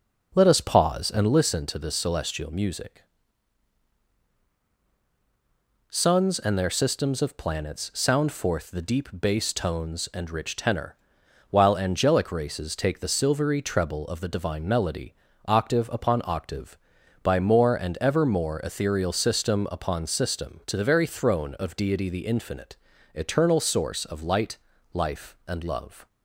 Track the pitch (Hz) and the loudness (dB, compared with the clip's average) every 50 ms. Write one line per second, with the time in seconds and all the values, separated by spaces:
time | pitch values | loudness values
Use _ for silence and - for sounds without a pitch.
0 | _ _ _ _ _ _ - 180 190 185 160 - - - - 104 78 73 62 - | _ _ _ _ _ _ 4 6 8 8 8 6 2 4 4 4 4 4 -2 -4
1 | - - - 107 104 107 127 160 - - - 82 73 - - 85 76 78 - - | -6 -2 0 2 2 4 4 4 4 2 -2 -2 -4 -6 -6 -6 -6 -4 -4 -2
2 | - 87 85 82 78 - - - 82 76 78 92 104 98 82 - - - _ - | -2 0 0 0 -2 -4 -6 -6 -8 -6 -4 -2 -2 -2 -4 -6 -12 -14 _ -20
3 | _ _ _ _ _ _ _ _ _ _ _ _ _ _ _ _ _ _ _ _ | _ _ _ _ _ _ _ _ _ _ _ _ _ _ _ _ _ _ _ _
4 | _ _ _ _ _ _ _ _ _ _ _ _ _ _ _ _ _ _ _ _ | _ _ _ _ _ _ _ _ _ _ _ _ _ _ _ _ _ _ _ _
5 | _ _ _ _ _ _ _ _ _ _ _ _ _ _ _ _ _ _ - - | _ _ _ _ _ _ _ _ _ _ _ _ _ _ _ _ _ _ -4 0
6 | - 170 175 185 190 190 175 - - 107 101 95 92 87 - - 135 131 - - | 2 4 4 4 4 2 0 0 -2 0 0 2 0 0 0 0 0 0 0 -2
7 | 143 139 135 127 147 135 - - - 170 160 156 156 - - - - - _ - | -2 -2 0 -2 -2 -4 -4 -6 -6 -4 -4 -4 -6 -8 -8 -10 -10 -10 _ -2
8 | - - 127 139 151 147 - - - 92 85 80 - - - 87 82 85 120 139 | 0 2 2 2 2 0 -2 -2 0 0 0 0 -4 -8 -8 -8 -4 -2 -2 -2
9 | 143 - - 87 - 104 101 110 - - - - - 90 85 82 82 82 80 82 | -4 -6 -8 -2 0 0 0 0 -2 -2 -4 -2 -2 -2 -2 -2 -4 -6 -6 -8
10 | - - - 92 87 80 82 78 76 - - - - 120 104 80 - - - _ | -8 -8 -8 -8 -8 -6 -8 -8 -8 -8 -10 -2 -2 0 0 0 -4 -10 -16 _
11 | _ _ _ _ _ _ _ _ _ _ - 101 98 101 101 90 98 92 92 - | _ _ _ _ _ _ _ _ _ _ 6 6 8 8 6 4 0 -2 0 2
12 | - 139 165 131 - - 90 82 76 73 - - 76 80 - - - 95 90 - | 4 4 4 4 2 0 -4 -6 -4 -6 -8 -8 -8 -8 -6 -2 0 -2 0 -2
13 | - 90 - - 135 139 147 143 151 147 147 143 135 - - - 82 73 73 76 | -4 -2 0 0 2 2 2 2 0 0 -2 -2 -4 0 0 0 0 0 -4 -8
14 | 76 - 90 87 92 87 - 92 - 85 78 78 80 92 113 123 101 82 73 - | -6 -8 -6 -6 -6 -6 -4 -4 -4 -4 -4 -4 -2 0 0 0 0 -2 -4 -6
15 | 64 62 _ _ _ _ _ _ _ - 107 110 - - 123 120 113 117 - - | -12 -14 _ _ _ _ _ _ _ 2 2 2 4 4 0 0 0 0 -6 -2
16 | - 120 120 123 - - 85 76 - - - 67 64 - - _ _ _ _ _ | 0 2 2 2 0 -2 -4 -4 -4 -8 -10 -10 -10 -12 -20 _ _ _ _ _
17 | _ _ _ _ _ 92 92 92 92 101 110 117 120 120 117 - - 90 85 - | _ _ _ _ _ 2 2 4 4 6 6 6 6 6 4 0 -2 -4 -4 0
18 | - 135 139 160 156 135 104 87 82 78 78 76 - - - - 104 101 101 98 | 0 0 2 2 2 2 2 0 0 -2 -4 -6 -8 -8 -4 -2 0 0 0 0
19 | 95 90 82 - - 120 113 - - - 107 101 101 - 90 - - - 90 85 | 0 0 -2 0 0 0 0 0 0 0 0 0 0 -4 -6 -6 -4 -2 -2 -2
20 | 80 - - - 135 - - - - 80 78 80 - - - 95 101 123 156 165 | -2 -4 -2 -2 -2 -2 -2 -6 -8 -12 -12 -16 -10 -6 -4 -2 2 2 2 2
21 | 165 - - - - 123 101 82 73 71 67 - 98 87 - - 104 98 98 90 | 2 -2 -4 0 2 2 2 2 -2 -6 -6 -6 -6 -6 -4 -2 0 0 0 0
22 | 98 92 87 90 - 107 117 117 - - 71 62 - _ - _ _ _ _ _ | -2 -4 -4 -4 -2 -2 -2 -2 -2 -6 -12 -12 -12 _ -20 _ _ _ _ _
23 | _ _ _ 78 80 - - 151 165 170 165 156 - - - 107 78 60 53 - | _ _ _ -8 -6 0 2 4 4 4 4 2 2 0 0 0 0 0 -4 -8
24 | - - 80 78 80 85 92 104 113 - - _ _ _ _ _ _ _ - 87 | -8 -8 -8 -8 -2 0 0 0 0 -2 -8 _ _ _ _ _ _ _ -2 -2
25 | 82 78 71 - - - - _ _ - 87 82 80 82 71 62 - - - - | -2 -2 -2 -8 -12 -20 -20 _ _ -8 -8 -6 -4 -4 -6 -6 -6 -10 -20 -20
26 | - _ _ _ | -20 _ _ _